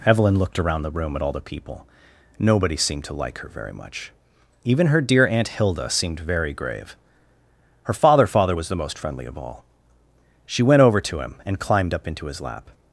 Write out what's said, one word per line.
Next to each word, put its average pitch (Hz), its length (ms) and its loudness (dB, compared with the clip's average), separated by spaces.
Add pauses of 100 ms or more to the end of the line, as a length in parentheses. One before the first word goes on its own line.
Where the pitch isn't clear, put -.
Evelyn 107 340 4
looked 92 180 -2
around 82 240 -2
the 78 100 -6
room 78 240 -6
at 69 60 -4
all 71 100 -2
the 69 100 -8
people. - 440 -14 (540)
Nobody 101 360 2
seemed 73 300 -4
to - 80 -12
like 67 260 -8
her - 100 -16
very 52 240 -12
much; - 380 -16 (520)
even 139 240 2
her 156 120 4
dear 127 280 4
Aunt 113 220 0
Hilda 82 420 -2
seemed 82 280 -4
very 82 340 -4
grave. 58 420 -10 (880)
Her 113 100 -4
father 147 320 6
father 95 300 2
was 82 160 -4
the 90 100 -4
most 76 180 -6
friendly 65 280 -8
of 62 120 -12
all. 62 280 -14 (840)
She - 160 -2
went 139 200 6
over 104 180 6
to - 180 -8
him 64 160 -8 (100)
and 98 140 -4
climbed 95 340 0
up 82 140 -6
into 80 200 -8
his - 140 -10
lap. 58 300 -12 (220)